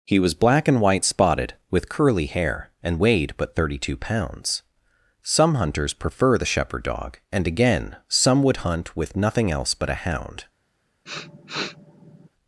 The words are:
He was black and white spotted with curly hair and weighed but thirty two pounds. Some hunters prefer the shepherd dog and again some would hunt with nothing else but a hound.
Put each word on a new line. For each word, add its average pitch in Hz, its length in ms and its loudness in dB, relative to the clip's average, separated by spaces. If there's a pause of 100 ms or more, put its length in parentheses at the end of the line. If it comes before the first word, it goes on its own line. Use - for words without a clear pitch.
He 101 140 2
was 90 140 2
black 127 340 4
and 135 140 4
white 95 240 2
spotted 76 500 2 (180)
with 87 180 0
curly 117 360 2
hair 76 460 -4 (120)
and 85 180 -2
weighed 92 380 2
but - 180 -6
thirty 71 240 -2
two 69 180 -4
pounds. - 680 -6 (600)
Some 160 320 2
hunters 76 380 -2
prefer - 460 0
the 76 60 -2
shepherd - 380 -4
dog - 360 -8 (120)
and 92 160 0
again 85 500 0 (120)
some 135 340 4
would 131 140 2
hunt 82 400 -4
with 80 200 -4
nothing 107 340 0
else 69 240 -2
but - 140 -4
a 69 60 -4
hound. - 500 -6 (2000)